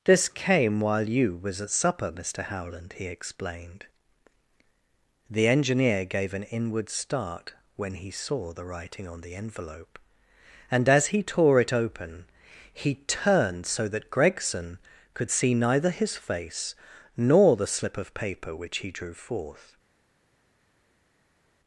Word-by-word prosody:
"This 185 -1 +7
came 110 - +3
while 105 0 +1
you 120 -4 +2
was 95 +2 -7
at 105 - -8
supper, 175 - +1
Mister 85 +1 -6
Howland," 90 -2 -9
he 95 - -9
explained. 85 0 -10 1.4
The 110 +1 +3
engineer 125 -6 +3
gave 95 0 -3
an 95 - -5
inward 110 0 -4
start - - -5 0.2
when 100 -2 -6
he 95 +1 -12
saw 105 - -5
the 85 +1 -12
writing 90 +2 -11
on 85 0 -13
the 85 +1 -13
envelope, 90 -6 -12 0.7
and 125 +1 +4
as 145 +1 +8
he 210 +1 +1
tore 155 -9 +5
it - - -1
open 90 -8 -3 0.5
he 145 -2 -2
turned 140 - +1
so 110 - 0
that 110 +1 -6
Gregson 85 +1 +1 0.3
could - - -5
see 125 -1 +3
neither 125 +9 +3
his 210 +4 -2
face 85 -1 -6 0.4
nor 140 - +7
the 100 - -2
slip - - -3
of - - -9
paper 80 - -7
which 85 +1 -6
he 100 - -9
drew 85 0 -10
forth. - - -10
105 Hz, 140 wpm, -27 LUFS, 90-130 Hz, 1.4 s, as